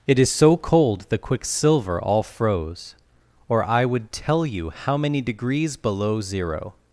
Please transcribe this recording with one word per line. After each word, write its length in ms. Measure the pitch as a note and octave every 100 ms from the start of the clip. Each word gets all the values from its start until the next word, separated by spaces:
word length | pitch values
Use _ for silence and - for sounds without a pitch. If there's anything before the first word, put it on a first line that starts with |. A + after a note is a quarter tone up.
| -
It 100 | C3
is 140 | B2+
so 260 | - D#3 E3
cold 480 | - E3 C#3 G2+ -
the 80 | A2
quicksilver 840 | - B2+ - - D3+ D#3 F#2+ E2+
all 220 | F#2+ G#2+
froze, 720 | - - A2 F#2+ D#2+ E2+ - - _ _ _ _ -
or 160 | A#2
I 200 | G#2 A#2
would 280 | B2+ B2 A2
tell 340 | - - D#3+ D#3
you 240 | G2 E2 -
how 120 | - C#3+
many 240 | D3 C#3+
degrees 540 | B2 G#2+ A#2+ C#3+ D#3+
below 460 | C3+ A2+ G2 G#2 A2
zero. 540 | G2 G2 E2+ D#2 - - _